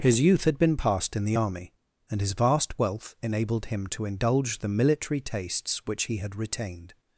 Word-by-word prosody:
His 120 -3 +6
youth 175 +5 +5
had 160 -3 +3
been 160 -1 +4
passed 100 -5 0
in 105 -2 -1
the 110 +2 +1
army, 95 -6 -2 0.4
and 105 -2 -3
his 100 -1 0
vast 125 +9 +2
wealth 110 -2 -2
enabled 115 -1 -2
him 100 -3 -5
to 110 - -4
indulge 115 +4 +1
the 105 - -4
military 140 +6 +2
tastes 95 -8 -3
which 105 0 -1
he 115 -3 -4
had 100 +1 -8
retained. 100 -5 -6
110 Hz, 190 wpm, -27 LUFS, 100-125 Hz, 0.4 s, His